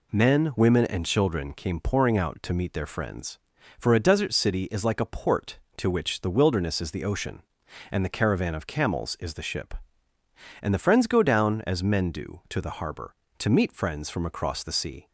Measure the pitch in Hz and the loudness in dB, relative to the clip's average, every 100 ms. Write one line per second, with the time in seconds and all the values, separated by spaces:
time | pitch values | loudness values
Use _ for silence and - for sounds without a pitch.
0 | _ 104 120 143 160 120 113 120 120 90 | _ 4 6 6 2 4 6 6 4 0
1 | 80 107 98 80 69 - 98 82 - 135 | 0 2 2 0 -6 -6 -4 -2 0 2
2 | 127 107 82 - - 90 87 82 73 - | 2 2 0 -6 -4 -2 -2 -4 -6 -6
3 | 64 55 - - _ _ - - 120 113 | -8 -8 -12 -14 _ _ -20 -2 4 4
4 | 135 196 208 - 107 92 95 101 110 107 | 6 4 2 0 0 -2 -4 -2 -2 -2
5 | 113 - - 107 - - _ - 98 90 | -4 -4 -2 -2 -2 -20 _ -6 -2 -2
6 | - - 95 95 151 113 85 - 82 92 | -4 -6 -2 2 4 2 -2 -4 -6 -6
7 | 98 101 - - _ _ _ - - 101 | -4 -6 -8 -12 _ _ _ -20 -6 -2
8 | 92 - 110 95 90 78 - 151 135 71 | -2 2 2 2 0 -4 -6 -2 0 0
9 | 57 - - - - 78 - - - _ | -4 -8 -10 -8 -8 -8 -8 -12 -12 _
10 | _ _ _ _ - - - 98 - 233 | _ _ _ _ -20 -8 -2 0 4 4
11 | 226 240 185 110 107 110 - 90 95 104 | 4 2 4 4 2 0 -4 -2 2 2
12 | 90 76 - 85 _ 98 78 - 78 71 | 0 -4 -10 -14 _ -6 -6 -6 -8 -8
13 | 55 _ _ _ 104 143 233 - 87 73 | -14 _ _ _ 2 4 2 -2 -4 -4
14 | 76 92 82 - 73 67 - - 80 67 | -6 -4 -6 -4 -4 -4 -4 -4 -6 -12
15 | _ | _